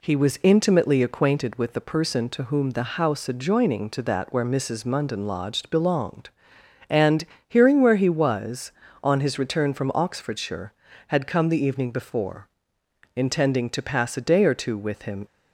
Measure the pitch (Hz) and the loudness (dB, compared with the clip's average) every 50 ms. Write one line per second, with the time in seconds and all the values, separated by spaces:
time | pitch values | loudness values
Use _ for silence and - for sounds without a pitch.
0 | - - 151 139 143 139 - - - 190 202 214 - - 190 175 - - 143 131 | 0 0 0 2 2 0 0 4 6 6 6 6 6 6 4 4 4 4 4 2
1 | 123 120 - - 151 139 143 143 - 117 - - 117 117 _ 117 - - - 160 | 2 0 0 0 2 2 2 0 -2 -6 -4 -4 -6 -4 _ -8 -8 -4 -2 -2
2 | 160 - - 127 117 120 - - 131 113 147 147 139 131 120 120 123 120 - - | -2 0 -2 -2 -4 -4 -6 -8 -6 -2 -2 -2 -2 -2 -2 -4 -6 -6 -4 -2
3 | 170 156 147 - - - 123 123 127 170 208 247 254 185 120 101 104 107 - - | -2 -2 -2 -4 -6 -8 -8 -4 -2 0 2 2 2 2 0 -2 -4 -6 -6 -6
4 | 117 120 104 92 - - - 123 117 120 131 135 - - 117 107 - 123 127 143 | -2 -2 -2 -2 -2 -2 -2 -2 -2 0 -2 -2 -2 -4 -8 -6 -4 -2 -2 -2
5 | 147 135 117 98 101 104 98 90 90 104 120 - - _ - 160 165 180 175 151 | -2 -2 -4 -4 -4 -4 -4 -6 -6 -6 -6 -8 -6 _ -2 0 0 0 0 -2
6 | 110 82 - - - - _ _ _ _ - - _ _ _ _ - _ 156 151 | -4 -6 -10 -14 -20 -20 _ _ _ _ -20 -20 _ _ _ _ -8 _ 2 4
7 | 151 151 156 156 170 _ - _ _ _ - 240 240 262 285 285 254 233 220 190 | 4 4 4 2 -2 _ -16 _ _ _ 4 6 6 8 6 6 6 6 4 4
8 | 196 180 165 156 160 135 110 101 104 110 120 131 - - _ _ - - - - | 4 2 2 2 2 0 0 -2 -6 -8 -8 -10 -12 -16 _ _ -20 -20 -20 -4
9 | - 139 139 139 143 143 - - 135 131 - 165 147 143 135 - 135 135 - 131 | 0 2 2 2 2 0 0 -2 -4 -2 0 0 0 0 -2 -2 -4 -2 0 0
10 | 170 180 - - - - 107 - - - 90 87 95 - _ _ _ _ - - | -2 -2 -4 -10 -10 -10 -8 -8 -8 -8 -8 -10 -10 -14 _ _ _ _ -20 -20
11 | - _ 147 143 135 - - 175 160 165 165 156 139 139 127 139 131 120 120 127 | -8 _ -2 -2 -2 0 0 0 2 2 0 0 0 0 0 -2 -4 -4 -4 -8
12 | - - - 120 101 92 - - - _ _ _ _ _ _ _ _ _ _ _ | -8 -4 -4 -4 -4 -4 -8 -12 -20 _ _ _ _ _ _ _ _ _ _ _
13 | _ _ _ 123 131 127 - - 143 135 131 127 120 117 - - 131 - 135 131 | _ _ _ -4 -2 -2 0 0 0 2 2 0 -2 -2 -6 -8 -8 -4 -2 -2
14 | 120 120 - 139 117 - 165 196 208 160 127 - - 127 113 101 104 107 101 _ | -2 -2 -4 -6 0 2 4 4 4 2 2 0 -4 -6 -6 -4 -4 -6 -8 _
15 | - - 101 98 104 _ _ _ _ _ | -8 -8 -8 -8 -10 _ _ _ _ _